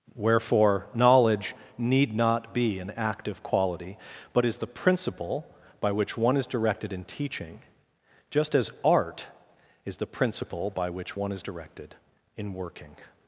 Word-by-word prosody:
Wherefore 110 Hz, -3 st, +3 dB
knowledge 120 Hz, -4 st, +6 dB, 0.2 s
need 125 Hz, +1 st, +3 dB
not 115 Hz, +1 st, +1 dB
be 115 Hz, -6 st, +1 dB
an 95 Hz, +3 st, -8 dB
active 110 Hz, -3 st, -4 dB
quality: 95 Hz, +1 st, -1 dB, 0.4 s
but 125 Hz, -, +4 dB
is 120 Hz, 0 st, 0 dB
the -, -, -5 dB
principle 185 Hz, +9 st, -1 dB, 0.3 s
by 105 Hz, -, +1 dB
which 105 Hz, 0 st, -1 dB
one 120 Hz, +4 st, +3 dB
is 135 Hz, -2 st, 0 dB
directed 110 Hz, -4 st, -1 dB
in 90 Hz, -1 st, -8 dB
teaching, 130 Hz, -, -7 dB, 0.7 s
just 150 Hz, 0 st, +1 dB
as 125 Hz, -6 st, +3 dB
art -, -, +3 dB, 0.6 s
is -, -, -8 dB
the -, -, -4 dB
principle 100 Hz, -, -3 dB
by 90 Hz, -2 st, -3 dB
which 90 Hz, +2 st, -8 dB
one 100 Hz, 0 st, -3 dB
is 95 Hz, -, -6 dB
directed 85 Hz, -4 st, -11 dB, 0.4 s
in 105 Hz, -2 st, -7 dB
working. 90 Hz, -2 st, -11 dB
110 Hz, 145 wpm, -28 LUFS, 100-120 Hz, 0.7 s, knowledge